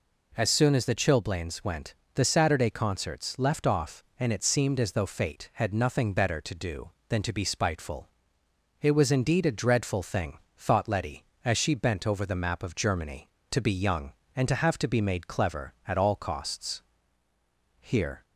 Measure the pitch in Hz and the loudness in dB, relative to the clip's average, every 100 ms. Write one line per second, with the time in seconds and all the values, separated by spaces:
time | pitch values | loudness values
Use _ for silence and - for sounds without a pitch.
0 | _ _ _ - 107 - 151 139 120 117 | _ _ _ -2 0 4 6 4 2 0
1 | - 131 104 90 82 - - 80 - _ | 4 2 2 -4 -4 -6 -6 -6 -8 _
2 | _ - 127 165 156 143 117 - 107 95 | _ 0 2 4 4 4 2 0 -2 -2
3 | - 69 - - 131 156 139 95 78 - | -6 -8 -10 -2 0 2 0 0 -2 -12
4 | _ _ 123 101 - 147 139 131 110 - | _ _ -2 0 0 2 2 0 0 -2
5 | 98 - 87 - - - 107 107 123 - | -4 -2 -4 -4 -18 -4 -2 0 0 0
6 | 113 98 95 78 - 87 90 71 - _ | 0 2 0 -2 -8 -8 -8 -8 -12 _
7 | _ 113 98 104 92 - 92 80 - 71 | _ -2 -2 -4 -4 -2 -2 -2 -8 -10
8 | - _ _ _ _ _ _ _ 147 147 | -12 _ _ _ _ _ _ _ 2 4
9 | 131 139 123 175 160 101 117 120 - 98 | 4 4 2 2 0 0 2 2 0 -4
10 | - 101 78 - _ _ - 113 101 101 | -2 -4 -4 -10 _ _ 2 2 2 -2
11 | 78 69 _ _ 123 110 - 139 127 101 | -2 -12 _ _ 0 0 0 0 0 0
12 | 110 101 98 90 87 87 92 - 107 92 | -2 -2 -2 -2 -2 -4 -6 -2 0 0
13 | 76 67 - _ _ 135 110 92 98 82 | -4 -10 -18 _ _ -2 0 0 0 0
14 | 69 _ _ - 127 135 165 - 139 117 | -4 _ _ -4 -2 2 0 0 0 0
15 | 101 90 - - 95 76 65 _ - 92 | 0 -2 -4 -2 -2 -2 -12 _ -4 2
16 | 101 101 - 73 - - - - _ _ | 2 0 -4 -6 -6 -8 -8 -10 _ _
17 | _ _ _ _ _ _ _ _ - 120 | _ _ _ _ _ _ _ _ -2 0
18 | 73 64 _ | 0 -6 _